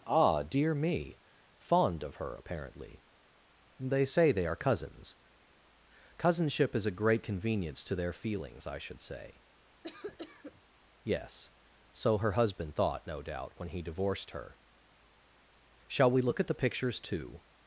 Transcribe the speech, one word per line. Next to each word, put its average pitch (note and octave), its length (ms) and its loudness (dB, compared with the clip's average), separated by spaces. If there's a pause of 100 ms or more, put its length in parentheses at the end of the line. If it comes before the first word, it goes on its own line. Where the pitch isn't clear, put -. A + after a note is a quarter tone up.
"Ah, A2+ 340 6
dear C#3+ 320 0
me! C#3+ 460 -2 (400)
Fond A#2 420 2
of C#2+ 140 -8
her, C2+ 200 -6
apparently." C#2+ 680 -10 (760)
"They C3+ 240 2
say D#3 280 6
they F#2 160 2
are D#2+ 80 0
cousins." - 600 -2 (1000)
"Cousinship D#3+ 580 2
is G#2+ 120 2
a G#2 40 2
great G#2+ 320 4
convenience F#2+ 600 -2
to - 120 -2
their F2 180 0
feelings, D#2 520 -6
I C#2+ 120 -6
should - 240 -12
say?" - 400 -12 (1600)
"Yes. - 460 -6 (420)
So A2 260 2
her G2+ 140 0
husband F#2+ 420 0
thought, D#2+ 320 0
no D2+ 160 -8
doubt, C#2 360 -10
when F2+ 100 -8
he F2 140 -6
divorced F#2+ 480 -4
her... B1+ 280 -12 (1300)
Shall B2+ 240 4
we B2+ 120 4
look B2 180 0
at F3+ 80 2
the - 140 -2
pictures, B2+ 360 0
too?" C2 440 -6 (240)